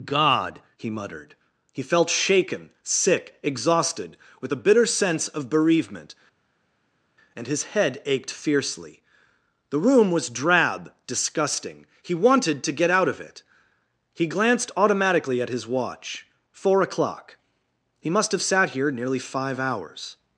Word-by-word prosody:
"God!" - - +1
he 115 - -8
muttered. 105 -2 -11 0.4
He 135 - -7
felt 170 +5 +2
shaken, 170 - +1
sick, - - +1
exhausted, 165 +5 -1 0.2
with 130 +2 -4
a 135 - -4
bitter 225 +3 +6
sense 205 -8 0
of 150 -5 -9
bereavement, 160 +2 0 1.2
and 120 +1 -12
his 150 0 -2
head 145 -10 0
ached 135 -2 -2
fiercely. 140 -2 -3 0.7
The 145 - -2
room 230 - +5
was 165 -5 -1
drab, 160 +8 +2
disgusting; 75 0 -3 0.2
he 175 - -5
wanted 175 - +3
to 155 -3 -3
get 170 0 +3
out 185 0 +4
of - - -4
it. - - -19 0.7
He 170 - -1
glanced 225 +9 +1
automatically 190 -10 +2
at 120 - -3
his 120 -2 -6
watch: 125 0 -6 0.2
four 195 0 +2
o'clock 180 - -4 0.6
he 155 - -5
must 215 +3 +1
have 195 -2 -1
sat 190 -2 +3
here 135 +3 -1
nearly 130 +1 -4
five 135 0 -5
hours. 130 -2 -6
155 Hz, 140 wpm, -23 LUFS, 130-190 Hz, 1.2 s, bitter